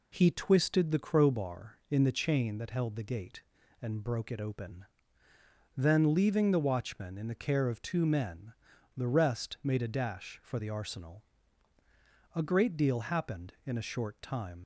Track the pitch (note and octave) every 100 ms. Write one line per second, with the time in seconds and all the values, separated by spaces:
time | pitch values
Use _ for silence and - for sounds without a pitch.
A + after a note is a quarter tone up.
0 | _ - F3 - - F#3+ - F#3+ E3 D3+
1 | - D#3 D3 A#2 F#2 F2 G#2+ - _ C#3+
2 | C3+ B2 - C#3+ A2+ G#2 A#2 B2+ A#2+ G#2+
3 | G#2+ A#2+ F2+ - _ _ _ _ A2+ G#2+
4 | G#2 A#2 - A2 G#2+ - F2+ F2 G2 _
5 | _ _ _ _ _ _ _ - C#3+ D#3
6 | D#3 D#3+ G#3 G#3 G#3 F3+ C#3+ B2+ - -
7 | F#2 F#2+ A2+ A#2 - C#3 B2+ A2+ - F3
8 | D#3+ D3+ G#2+ E2 G#2+ - _ _ _ -
9 | B2 C#3+ D#3 A2+ - - C3+ C3 A#2 C3
10 | A#2+ F#2 - - - A#2+ G#2+ G#2+ G#2 F#2+
11 | E2 G2 _ _ _ _ _ _ _ _
12 | _ _ _ E3 D#3 F3+ A3+ D#3 C#3+ A#2+
13 | A2 E3+ - F#2 F2+ _ - A#2 - -
14 | G#2+ - - C3 F#2+ F2